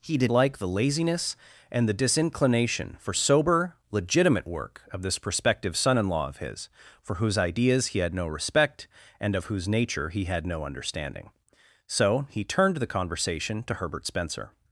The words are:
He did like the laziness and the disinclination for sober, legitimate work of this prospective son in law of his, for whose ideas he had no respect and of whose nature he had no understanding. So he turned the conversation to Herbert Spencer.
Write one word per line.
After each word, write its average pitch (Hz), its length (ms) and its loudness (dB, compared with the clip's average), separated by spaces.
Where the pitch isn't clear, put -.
He 160 160 -2
did 123 140 2
like 131 300 4
the 95 100 -4
laziness 143 680 0
and 120 180 2
the 107 40 2
disinclination 123 1080 0
for 98 120 -6
sober, 165 600 4
legitimate 110 560 2
work 80 360 -8
of 92 100 -8
this 92 160 -2
prospective 104 560 -2
son 131 240 2
in 101 100 0
law 78 200 -2
of 69 80 -12
his, 60 320 -10
for - 120 -6
whose 104 220 0
ideas 117 500 2
he - 120 -4
had 87 160 0
no 90 120 -2
respect 139 600 -2
and 104 160 -2
of 92 100 -2
whose 95 220 -4
nature 104 420 0
he 95 160 -4
had 85 200 -2
no 82 180 -4
understanding. 67 680 -8
So 120 420 2
he - 140 -6
turned 190 340 2
the 123 100 -2
conversation 92 760 -4
to 113 120 -6
Herbert 76 300 -6
Spencer. 80 480 -6